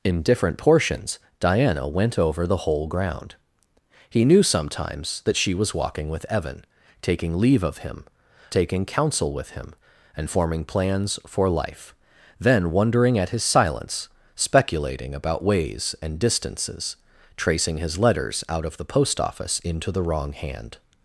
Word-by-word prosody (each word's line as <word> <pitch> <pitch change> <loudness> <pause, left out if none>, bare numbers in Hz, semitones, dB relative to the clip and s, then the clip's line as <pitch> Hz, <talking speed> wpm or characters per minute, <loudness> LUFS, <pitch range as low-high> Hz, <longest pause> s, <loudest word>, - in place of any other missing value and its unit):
In 85 -5 0
different 125 +5 +2
portions, 155 +1 +3 0.2
Diana 70 - +2
went 100 +11 0
over 85 +2 +1
the - - 0
whole 75 +1 -1
ground. 90 +3 -5 0.7
He 115 0 +3
knew 180 +9 +9
sometimes 80 - -1
that - - +1
she 95 - +3
was 105 +3 -1
walking 75 0 -4
with 80 0 -7
Evan, - - -4 0.4
taking 85 -2 -1
leave 125 +6 +5
of - - -3
him; - - -12 0.4
taking 95 +2 0
counsel 145 - 0
with 70 - -8
him, - - -14 0.4
and 75 0 -6
forming 80 -3 -1
plans 95 +3 -1
for 95 -1 +1
life; 85 -5 -4 0.5
then 85 -2 +4
wondering 115 +5 +4
at 90 - -1
his 115 -3 -2
silence, - - +2 0.3
speculating 65 +1 +1
about 80 +4 -4
ways 95 -6 0
and 80 0 -7
distances, 120 +5 -1 0.4
tracing 80 0 0
his 85 +2 -4
letters 115 -2 +2
out 80 0 -4
of 80 -1 -7
the - - -10
post - - +2
office - - -2
into 85 +2 -4
the 95 -1 -2
wrong 75 -4 -3
hand. 70 - -11
85 Hz, 150 wpm, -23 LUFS, 80-105 Hz, 0.7 s, knew